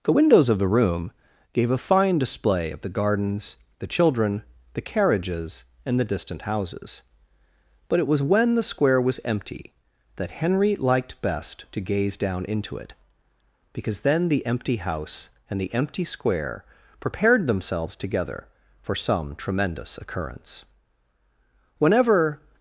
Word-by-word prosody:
The -, -, +3 dB
windows 290 Hz, -, +7 dB
of 110 Hz, -4 st, +3 dB
the 100 Hz, -, +2 dB
room 90 Hz, -6 st, +2 dB, 0.4 s
gave 120 Hz, 0 st, +2 dB
a 130 Hz, -1 st, 0 dB
fine 190 Hz, -3 st, +4 dB
display 90 Hz, -, 0 dB
of -, -, -12 dB
the 95 Hz, -2 st, -8 dB
gardens, 100 Hz, -3 st, -1 dB, 0.2 s
the -, -, -7 dB
children, 110 Hz, -11 st, +2 dB, 0.3 s
the -, -, -5 dB
carriages, 85 Hz, -7 st, -1 dB, 0.2 s
and 125 Hz, -, +1 dB
the 125 Hz, -, +2 dB
distant 100 Hz, -4 st, -5 dB
houses, 105 Hz, -4 st, -5 dB, 0.9 s
but -, -, +3 dB
it -, -, +1 dB
was 145 Hz, -1 st, +2 dB
when 225 Hz, +10 st, +4 dB
the 230 Hz, -, +2 dB
Square 135 Hz, -, +3 dB
was 130 Hz, 0 st, +1 dB
empty 105 Hz, -5 st, -5 dB, 0.4 s
that -, -, -7 dB
Henry 190 Hz, +5 st, +3 dB
liked 130 Hz, 0 st, 0 dB
best -, -, -4 dB
to 105 Hz, -, -4 dB
gaze 100 Hz, +1 st, -1 dB
down 95 Hz, -2 st, -3 dB
into 105 Hz, +1 st, -4 dB
it, -, -, -13 dB, 0.8 s
because 105 Hz, -2 st, -4 dB
then 165 Hz, +7 st, +2 dB
the 145 Hz, -4 st, +1 dB
empty 120 Hz, +1 st, -1 dB
house 80 Hz, -6 st, -4 dB, 0.2 s
and 100 Hz, -, -3 dB
the 95 Hz, +2 st, -4 dB
empty 150 Hz, +9 st, -1 dB
square -, -, -2 dB, 0.4 s
prepared 225 Hz, -, +4 dB
themselves 95 Hz, -6 st, -1 dB
together -, -, -4 dB, 0.3 s
for -, -, -4 dB
some 70 Hz, -2 st, -1 dB
tremendous 95 Hz, -2 st, -3 dB
occurrence. -, -, -8 dB, 1.1 s
Whenever 165 Hz, -5 st, +5 dB
115 Hz, 145 wpm, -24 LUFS, 100-150 Hz, 1.1 s, windows